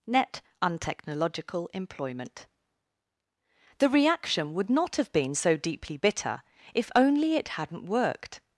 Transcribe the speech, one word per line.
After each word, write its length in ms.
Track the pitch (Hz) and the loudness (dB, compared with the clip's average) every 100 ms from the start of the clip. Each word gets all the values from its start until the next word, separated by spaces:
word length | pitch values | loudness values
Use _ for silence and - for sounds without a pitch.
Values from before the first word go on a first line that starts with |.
| - | 2
net 340 | 254 - - _ _ | 0 0 -8 _ _
Untechnological 1040 | 180 165 - - - 147 165 160 - 175 170 | -2 -2 -6 -6 -8 -2 -2 -2 -6 -8 -6
Employment 760 | 190 185 - 131 127 127 - - _ _ _ _ _ _ _ _ _ _ _ _ _ | -8 -10 -6 -6 -6 -10 -14 -20 _ _ _ _ _ _ _ _ _ _ _ _ _
The 100 | 269 | 4
reaction 640 | 285 294 330 - - 151 | 6 4 2 -2 -2 -2
would 160 | 165 196 | -2 2
not 280 | 269 349 - | 2 2 -2
have 140 | 262 | 0
been 220 | 160 135 | 0 0
so 220 | 147 180 160 | 0 2 2
deeply 400 | 165 151 - | 0 -6 -10
bitter 480 | 147 202 - 123 110 _ _ - | 0 0 2 -6 -6 _ _ -4
if 160 | - 226 | -4 2
only 400 | 247 269 294 320 | 4 6 4 2
it 140 | 320 - | 0 -2
hadn't 360 | - 151 - | -6 -6 -8
worked.... 560 | - 226 202 - - - _ | -4 0 0 -4 -12 -18 _